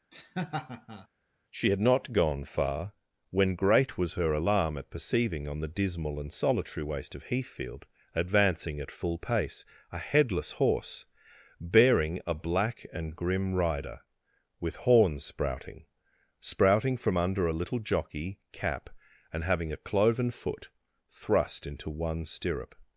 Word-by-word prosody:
She - - +1
had 100 0 +2
not 125 +3 +4
gone 75 -9 +2
far, 70 +11 -2 0.4
when 95 -1 +3
great 105 +8 +4
was 90 -2 -1
her 80 -3 +1
alarm 80 -1 +2
at 70 - -11
perceiving 85 -12 0
on 75 +1 -5
the 80 0 -5
dismal 85 -7 -2
and 75 +2 -8
solitary 75 - 0
waste 75 -2 -5
of - - -11
Heathfield, 125 - -5 0.3
advancing 85 -4 +2
at 70 - -7
full 85 -1 -3
pace, - - -1 0.3
a - - -5
headless 135 -12 +2
horse, - - 0 0.5
bearing 90 -2 +5
a 85 - 0
black 90 +9 -1
and 80 -1 -6
grim 95 +2 -1
rider, 85 -6 -1 0.6
with 85 -1 -3
horns 105 - +5
sprouting 65 -3 -4 0.6
sprouting 110 +7 +4
from 90 -6 0
under 90 0 +1
a - - +1
little 90 +9 -3
jockey, 95 -3 -3
cap, - - -4 0.4
and 80 - -3
having 85 -2 0
a - - -3
cloven 115 +4 +2
foot 120 - -7 0.4
thrust - - 0
into 75 +2 -7
one 80 +1 -3
stirrup. 75 - -4
85 Hz, 135 wpm, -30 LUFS, 80-100 Hz, 0.6 s, bearing